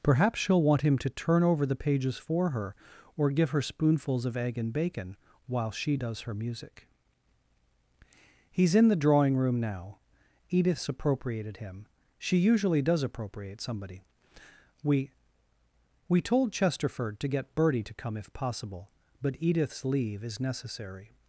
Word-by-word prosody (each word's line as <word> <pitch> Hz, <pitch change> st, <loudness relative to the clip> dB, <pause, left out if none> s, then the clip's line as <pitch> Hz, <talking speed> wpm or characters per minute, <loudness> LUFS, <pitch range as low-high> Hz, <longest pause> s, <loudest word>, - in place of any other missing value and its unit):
Perhaps 150 Hz, -, +4 dB
she'll 185 Hz, -3 st, +4 dB
want 150 Hz, -2 st, +5 dB
him 145 Hz, -2 st, +4 dB
to 135 Hz, -, -3 dB
turn 165 Hz, +6 st, +2 dB
over 170 Hz, -4 st, +3 dB
the 135 Hz, 0 st, -1 dB
pages 130 Hz, -2 st, -1 dB
for 175 Hz, +3 st, -1 dB
her, 105 Hz, -, -5 dB, 0.4 s
or 145 Hz, -1 st, +2 dB
give 160 Hz, +3 st, +2 dB
her 150 Hz, -2 st, +1 dB
spoonfuls 135 Hz, -2 st, 0 dB
of 125 Hz, -1 st, -3 dB
egg 120 Hz, -1 st, -3 dB
and 115 Hz, -1 st, -3 dB
bacon, 150 Hz, -, -4 dB, 0.3 s
while 120 Hz, -3 st, -2 dB
she 145 Hz, +8 st, -1 dB
does 120 Hz, -5 st, -4 dB
her 115 Hz, -, -8 dB
music. 115 Hz, +2 st, -9 dB, 1.6 s
He's 185 Hz, +1 st, +3 dB
in 225 Hz, +1 st, +9 dB
the 210 Hz, -, +5 dB
drawing 145 Hz, -3 st, +5 dB
room 130 Hz, -2 st, +1 dB
now. 100 Hz, -3 st, -6 dB, 0.5 s
Edith's 180 Hz, -3 st, +1 dB
appropriated 125 Hz, -7 st, -3 dB
him. 100 Hz, -1 st, -13 dB, 0.3 s
She 185 Hz, -, +1 dB
usually 195 Hz, -6 st, +4 dB
does 165 Hz, 0 st, +2 dB
appropriate 105 Hz, -3 st, -8 dB
somebody. 100 Hz, -5 st, -8 dB, 0.8 s
We 140 Hz, -2 st, +1 dB, 1.0 s
We 180 Hz, 0 st, +4 dB
told 245 Hz, -2 st, +2 dB
Chesterford 135 Hz, -, -1 dB
to 140 Hz, -, -2 dB
get 135 Hz, -1 st, -4 dB
Bertie 155 Hz, -8 st, +2 dB
to 110 Hz, -, -14 dB
come 110 Hz, 0 st, -8 dB
if 105 Hz, -2 st, -11 dB
possible, 110 Hz, -7 st, -7 dB, 0.3 s
but 140 Hz, -2 st, -2 dB
Edith's 165 Hz, -4 st, 0 dB
leave 120 Hz, -6 st, -2 dB
is 115 Hz, -2 st, -8 dB
necessary. 115 Hz, -5 st, -7 dB
130 Hz, 150 wpm, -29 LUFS, 115-155 Hz, 1.6 s, in